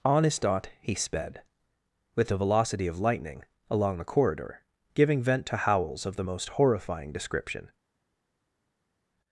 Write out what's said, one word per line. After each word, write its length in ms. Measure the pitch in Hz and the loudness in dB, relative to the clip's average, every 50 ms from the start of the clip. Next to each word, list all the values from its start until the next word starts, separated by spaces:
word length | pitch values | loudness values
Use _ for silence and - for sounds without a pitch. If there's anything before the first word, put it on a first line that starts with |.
| _ | _
On, 200 | 135 139 156 160 | 4 4 4 4
his 160 | 156 - - | 2 2 0
dot 300 | - 101 95 95 - - - _ | 0 0 0 0 -4 -8 -18 _
he 140 | - - 98 | -6 -4 -4
sped, 460 | - - - - 80 82 85 73 - - _ _ _ _ _ _ _ _ _ _ _ _ _ _ | -2 -4 -4 -4 -6 -6 -8 -12 -16 -20 _ _ _ _ _ _ _ _ _ _ _ _ _ _
with 140 | - 117 - | 0 2 2
the 80 | 104 | 2
velocity 500 | 95 98 98 104 110 113 - - 98 95 | 0 2 4 4 2 2 2 -2 -2 -2
of 120 | 85 80 90 | -4 -2 0
lightning, 440 | 101 117 120 87 80 78 69 69 - _ _ _ _ _ | 0 0 0 0 -6 -12 -12 -14 -18 _ _ _ _ _
along 280 | 113 107 101 98 95 | 0 2 2 0 0
the 60 | 85 82 | -4 -8
corridor, 600 | - - 147 135 98 78 73 64 - - - _ _ _ _ _ _ _ | 0 2 2 2 2 0 -2 -8 -12 -12 -16 _ _ _ _ _ _ _
giving 260 | - 147 147 151 135 | 4 4 4 4 2
vent 240 | 120 131 127 131 127 | 2 2 0 0 0
to 100 | - - | -4 -4
howls 480 | 104 - 104 104 95 87 78 65 - - | 0 2 2 2 2 2 -2 -6 -6 -6
of 100 | 101 92 | -6 -4
the 80 | - | -4
most 280 | 95 90 92 92 - - | -4 -4 -4 -6 -8 -8
horrifying 640 | - - 143 131 113 92 - - 87 82 71 76 | 2 4 4 4 4 2 -2 -6 -8 -8 -8 -10
description. 600 | 73 92 - - - - - - - - 50 - _ _ _ _ _ _ _ _ _ _ _ _ _ _ _ _ _ _ _ _ _ _ _ _ _ _ _ _ _ _ _ _ | -8 -8 -6 -4 -4 -4 -4 -6 -12 -12 -12 -16 _ _ _ _ _ _ _ _ _ _ _ _ _ _ _ _ _ _ _ _ _ _ _ _ _ _ _ _ _ _ _ _